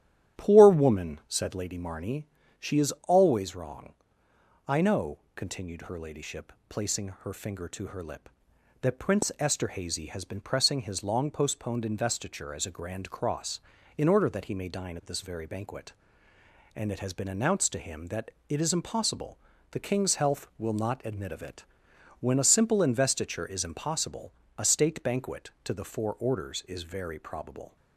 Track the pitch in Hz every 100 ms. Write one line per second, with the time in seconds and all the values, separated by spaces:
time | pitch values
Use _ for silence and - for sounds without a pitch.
0 | _ _ _ - - 208 208 165 139 101
1 | 85 73 _ - 90 92 92 90 87 80
2 | 92 143 151 _ _ _ - 147 143 -
3 | - 185 190 113 92 90 78 69 - _
4 | _ _ _ _ _ _ - 143 196 180
5 | 80 71 _ - 92 - 90 82 - 87
6 | 80 76 - 78 - _ _ - 104 -
7 | 98 92 104 95 107 95 85 - 92 92
8 | 80 73 - _ _ _ _ _ 131 127
9 | - 202 - - 147 - 110 - 87 82
10 | 78 98 - 98 - 135 - 143 110 95
11 | 101 117 147 - 143 - 123 120 110 107
12 | 117 - - - 71 73 98 - 87 95
13 | 92 - 120 90 - - _ _ - -
14 | 151 208 151 98 - 98 92 92 92 85
15 | - 87 - 85 80 95 104 - - _
16 | _ _ _ _ _ _ _ - 107 98
17 | 98 90 95 95 139 196 - 98 - 78
18 | 85 107 - _ _ 147 165 175 - 226
19 | 208 - - - _ _ _ - - 101
20 | 190 - 143 143 - - 110 107 110 131
21 | 113 101 98 80 73 - - _ _ _
22 | - - 123 131 135 - 226 214 156 117
23 | 131 - - - 82 95 90 82 147 156
24 | - - - _ _ - 107 - 151 160
25 | 127 127 - 67 - _ - 95 95 -
26 | 107 - 120 120 67 - - 90 82 95
27 | 87 78 - 80 73 69 - _ _